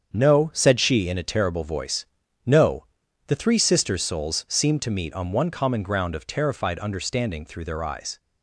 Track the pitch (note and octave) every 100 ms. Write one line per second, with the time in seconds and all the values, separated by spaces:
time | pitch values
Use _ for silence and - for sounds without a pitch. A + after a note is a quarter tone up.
0 | _ G2 C#3 C#3+ D#3 - C#3 B2 - B2
1 | F2 F2+ E2+ A2+ F#2+ E2+ D#2 D2+ C2+ -
2 | - _ _ _ - D3+ A2+ C2+ _ _
3 | _ _ - C#3+ A3+ A#3 - E3+ - F#2
4 | - E2+ D2+ - - - D3 D3+ A#2+ G2
5 | E2 F#2+ F2+ G#2 E3+ - C3+ A#2+ F#2+ G2+
6 | F2+ D#2+ - - D3 A#2+ F#2+ F2 G#2 F#2+
7 | - B2+ A#2+ D#2+ D#2+ F2 E2 D#2+ D#2+ B1+
8 | - - _ _